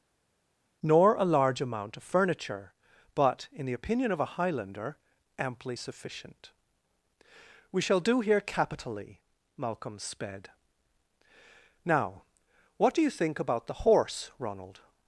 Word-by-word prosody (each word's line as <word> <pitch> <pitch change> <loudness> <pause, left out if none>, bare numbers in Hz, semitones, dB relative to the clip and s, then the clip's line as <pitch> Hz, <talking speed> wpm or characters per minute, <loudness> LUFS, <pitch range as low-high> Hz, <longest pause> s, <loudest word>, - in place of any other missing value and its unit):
Nor 170 +8 +8
a 195 - +2
large 135 -6 +4
amount 110 -6 -6
of - - -16
furniture, 155 - 0 0.4
but, - - +2
in 140 - -10
the 125 - -3
opinion 225 - -1
of 185 - -1
a - - +2
Highlander, 105 - -4 0.4
amply 125 -1 -6
sufficient. - - -12 1.2
"We 185 - +1
shall 190 0 +3
do 235 +6 +3
here 210 -2 +4
capitally," 120 - -5 0.4
Malcolm 105 - -7
sped. 100 0 -9 1.3
"Now, - - +1 0.5
what 230 +6 +4
do 335 - +3
you 295 -4 +4
think 165 -8 -2
about 120 -8 -2
the - - -9
horse, - - +4
Ronald?" 95 -1 -10
150 Hz, 125 wpm, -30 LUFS, -, 1.3 s, Nor